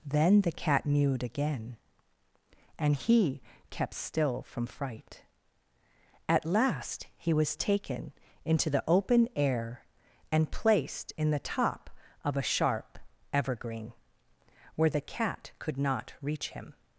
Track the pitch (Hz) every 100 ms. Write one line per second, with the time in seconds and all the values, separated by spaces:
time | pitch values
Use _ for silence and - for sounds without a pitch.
0 | 143 147 165 208 180 - - 139 147 143
1 | 143 131 120 - 147 131 113 117 _ _
2 | _ _ _ _ _ - _ - 151 143
3 | - 233 170 139 - - _ - 143 -
4 | - - 147 120 - - 120 - 135 110
5 | - - _ _ _ _ _ _ _ _
6 | _ _ - 165 160 196 262 139 - -
7 | - _ - 156 151 - - 202 - 123
8 | 127 - - _ 156 160 156 131 - 180
9 | - 240 226 - 143 120 117 123 _ _
10 | _ _ _ 156 156 - 220 202 139 -
11 | - - 156 147 - - 208 - - -
12 | - _ - 135 - - 147 110 - -
13 | - _ - 143 135 120 120 113 110 -
14 | _ _ _ _ _ _ - - 160 147
15 | - - 214 - - - - 131 143 120
16 | - - 139 151 - 120 113 - _